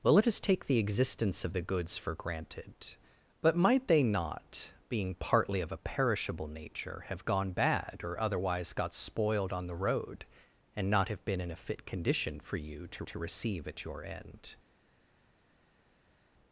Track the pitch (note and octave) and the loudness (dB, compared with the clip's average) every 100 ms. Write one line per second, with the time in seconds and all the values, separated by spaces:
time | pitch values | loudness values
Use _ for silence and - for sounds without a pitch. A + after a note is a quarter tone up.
0 | A#2 E3 A#3 - - F#3 - B2 G2+ G#2 | 8 6 8 4 4 0 4 2 4 4
1 | C3 - G#2 - F#2 F#2 E2+ F#2 E2 - | 6 6 4 4 2 0 0 -2 -2 -4
2 | - D#2+ F2+ E2 D#2+ - - - - - | -4 -6 -6 -8 -8 -10 -12 -12 -14 -14
3 | _ _ _ _ D#3+ E3+ F#3+ B3+ C4 D#3+ | _ _ _ _ 2 4 4 4 4 4
4 | B2 G2+ D#2 D#2 - - - - _ A2+ | 6 2 -2 -6 -10 -10 -10 -16 _ -2
5 | F#2 F#2 - A#2 - G2 E2+ - - - | -2 -4 2 2 2 -2 -2 -6 -6 -2
6 | C3 G#2 - E2 D2+ D#2 D#2+ - - F2 | 0 0 -2 -4 -6 -8 -10 -10 -10 -10
7 | - G2 - G2 G2 F2+ C3+ C3 - - | -10 -8 -2 0 0 0 0 0 -4 -8
8 | F2 F2 G#2+ G2 F#2 F2+ F2 - F2 - | -8 -2 -2 0 0 0 -2 -2 -2 -2
9 | - - G#2+ G#2+ G2 F#2 F2+ F2 G2 B2+ | -2 0 0 0 0 -4 -4 -2 0 0
10 | - - - - _ _ _ - G2 G#2 | -4 -12 -16 -20 _ _ _ -4 2 2
11 | F#2 G2+ - F#2 F2 E2 - G#2 - F#2+ | 2 -2 -2 -2 -4 -8 -8 -8 -6 -2
12 | F2 E2 - D2+ - F#2 D2+ D2+ F2 - | 0 0 -2 -6 -6 -6 -6 -10 -10 -8
13 | F2+ E2+ E2 - A#2 F#2 D2 - D#2+ D2 | -8 -6 -2 0 0 -2 -6 -8 -10 -8
14 | F2+ E2+ - - - - _ _ _ _ | -10 -10 -12 -14 -16 -16 _ _ _ _
15 | _ _ _ _ _ _ _ _ _ _ | _ _ _ _ _ _ _ _ _ _
16 | _ _ _ _ _ | _ _ _ _ _